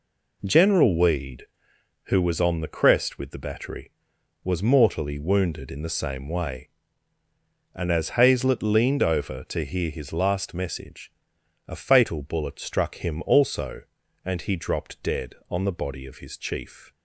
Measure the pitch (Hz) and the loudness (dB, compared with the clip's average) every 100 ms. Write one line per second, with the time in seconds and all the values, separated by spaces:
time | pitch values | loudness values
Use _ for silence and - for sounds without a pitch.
0 | _ _ _ _ 98 156 196 190 127 82 | _ _ _ _ 2 4 6 6 4 6
1 | 87 73 67 64 - _ _ _ _ _ | 4 2 -4 -12 -16 _ _ _ _ _
2 | - 95 87 80 87 85 78 - 139 90 | 0 2 2 2 0 0 -4 2 4 4
3 | - - 69 73 73 71 - 67 69 _ | 0 -10 -10 -8 -10 -10 -10 -12 -12 _
4 | _ _ _ _ 92 85 107 135 113 - | _ _ _ _ -4 0 4 6 6 4
5 | 73 73 78 101 90 73 69 73 80 - | -4 -4 0 2 2 -2 -8 -6 -6 -4
6 | 71 67 69 87 76 65 - _ _ _ | -4 -6 -4 -4 -4 -6 -14 _ _ _
7 | _ _ _ _ _ _ _ - 87 85 | _ _ _ _ _ _ _ -6 0 0
8 | 80 - 127 127 131 127 107 110 123 139 | -2 4 4 4 0 0 2 2 2 2
9 | 95 78 - 65 - 87 69 90 82 71 | 2 0 -2 -10 -6 -6 -4 -2 -4 -4
10 | 71 82 95 98 - 87 92 - 80 - | -6 -2 0 -2 -6 -6 -6 -8 -14 -18
11 | - _ _ _ _ _ - - - 131 | -20 _ _ _ _ _ -14 -14 4 4
12 | 117 80 69 82 73 - - - 82 - | 4 -2 -4 -4 -4 -8 -4 -2 -2 -2
13 | 87 78 - 135 135 - 65 58 - _ | -4 -4 4 4 4 -2 -8 -10 -16 _
14 | _ _ 92 90 - 92 - 78 - - | _ _ -6 -4 -2 -4 -2 -4 -4 -8
15 | 85 73 64 - _ 92 98 87 71 67 | -4 -4 -6 -14 _ -2 -2 -2 -6 -6
16 | 65 - 67 - - 73 60 - - _ | -12 -14 -16 -12 -8 -8 -8 -18 -20 _